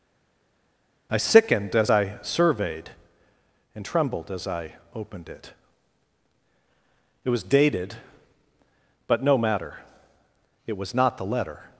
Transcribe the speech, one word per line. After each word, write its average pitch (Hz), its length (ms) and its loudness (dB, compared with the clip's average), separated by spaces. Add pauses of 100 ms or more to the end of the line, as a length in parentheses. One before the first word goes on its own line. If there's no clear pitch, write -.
(1120)
I 113 40 2
sickened 107 580 4
as 113 180 4
I 104 320 2
surveyed, 101 720 -2 (840)
and 104 80 -10
trembled 104 480 -4
as 92 160 -8
I 85 280 -6 (200)
opened 95 340 -12
it. - 220 -16 (1700)
It 127 60 0
was 117 140 0
dated, 104 520 2 (1080)
but 117 160 2
no 139 160 4
matter; 101 460 -2 (840)
it 110 100 -4
was 95 200 -8
not 127 220 2
the 98 80 -6
letter. 98 400 -6 (140)